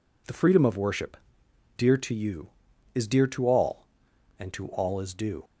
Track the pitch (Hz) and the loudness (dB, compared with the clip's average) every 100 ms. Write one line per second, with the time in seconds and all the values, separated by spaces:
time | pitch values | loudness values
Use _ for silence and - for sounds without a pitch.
0 | _ _ - - 165 185 131 98 101 - | _ _ -16 2 4 6 4 2 -4 -4
1 | 78 - _ _ _ _ _ - 123 131 | -8 -12 _ _ _ _ _ 0 2 2
2 | - 113 107 85 - _ _ _ _ 127 | 0 -4 -4 -8 -14 _ _ _ _ -6
3 | 107 131 135 127 123 123 76 - _ _ | 0 2 2 0 2 2 2 -4 _ _
4 | _ _ _ _ 95 - 95 - 95 98 | _ _ _ _ -12 -10 -10 -4 -4 -4
5 | 95 92 107 80 - _ | -8 -8 -8 -8 -14 _